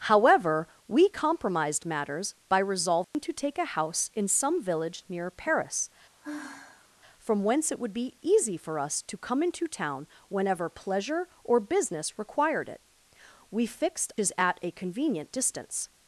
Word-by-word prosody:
However, 210 - +7 0.2
we 330 - +7
compromised 200 - 0
matters 155 +3 -3 0.2
by 190 - +6
resolving 190 - +1
to 335 +3 -6
take 285 +1 -4
a 340 - -2
house 155 +2 +1
in 210 -2 -1
some 275 - +4
village 165 - -3
near 175 -2 -6
Paris, 315 - -1 1.3
from 210 -3 0
whence 295 +9 +3
it - - -5
would 240 -4 -5
be 240 +4 -5
easy 355 - +4
for 155 -1 -6
us 145 +2 -1
to 210 - -9
come 250 - -1
into 340 -1 -1
town 145 - -5 0.2
whenever 190 -3 0
pleasure 205 - -3 0.2
or 240 0 +5
business 210 - -1
required 295 +9 0
it. - - -14 0.7
We 230 +3 +1
fixed 320 - -2
is 200 -5 +3
at 180 -1 +3
a 175 -1 -5
convenient 190 - -3
distance. 260 0 -1
205 Hz, 150 wpm, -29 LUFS, -, 1.3 s, However